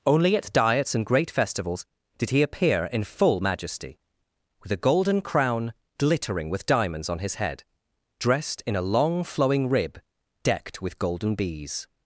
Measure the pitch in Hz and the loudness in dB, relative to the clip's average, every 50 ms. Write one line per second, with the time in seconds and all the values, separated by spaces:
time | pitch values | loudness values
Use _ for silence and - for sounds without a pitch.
0 | _ 135 147 160 170 180 208 202 - - - 139 113 113 117 135 139 - - 117 | _ 4 4 6 4 4 2 2 -2 0 2 2 4 4 2 2 0 0 0 -2
1 | 107 - 123 135 165 - - - 110 - - - 90 85 87 87 - _ _ _ | 0 2 2 2 2 0 0 0 0 0 -2 -6 -4 -4 -6 -6 -8 _ _ _
2 | _ _ _ _ 120 - 131 139 147 143 - - 190 160 107 85 87 - - 107 | _ _ _ _ -2 0 2 2 2 0 0 0 2 2 2 2 0 -2 -2 -4
3 | 104 - - - 202 175 110 90 92 98 92 - - 82 - - - 65 - _ | -4 -6 0 2 4 4 4 4 2 0 0 -2 -4 -10 -8 -10 -12 -14 -14 _
4 | _ _ _ _ _ _ _ _ _ _ _ _ - 95 101 90 - 131 147 180 | _ _ _ _ _ _ _ _ _ _ _ _ -4 -4 -4 0 2 2 2 4
5 | 190 196 196 202 - - - 151 135 127 117 117 117 117 - _ _ _ _ - | 2 2 0 0 -2 0 0 0 2 2 0 -2 -4 -6 -8 _ _ _ _ -2
6 | 143 147 170 151 - - 98 87 78 78 90 98 - - 139 120 107 90 80 78 | 0 0 0 0 -2 -4 -4 -4 -2 -4 -4 -4 0 0 2 2 2 0 -2 -6
7 | 80 - 87 80 98 98 - - 107 85 69 - - _ _ _ _ _ _ _ | -4 -6 -4 -4 -4 -6 -4 -4 -4 -4 -4 -8 -16 _ _ _ _ _ _ _
8 | _ _ _ _ - 120 127 143 151 - - - - - 104 95 90 95 104 120 | _ _ _ _ 0 0 0 0 -2 -8 -10 -8 -6 -2 -2 -2 0 0 2 2
9 | 143 160 170 175 170 - - - 139 131 139 139 135 123 135 117 85 76 - - | 2 2 0 -2 -4 -4 0 0 2 2 2 2 2 2 2 0 0 -2 -6 -16
10 | _ _ _ _ _ _ _ _ _ 127 104 - - - - - 95 90 - _ | _ _ _ _ _ _ _ _ _ 0 0 0 -4 -14 -12 -6 -6 -6 -4 _
11 | 101 87 87 87 107 107 107 98 101 90 80 76 73 69 - - - _ _ _ | -2 -2 -2 -2 -2 -2 0 0 -2 -4 -4 -8 -10 -10 -10 -12 -12 _ _ _
12 | _ | _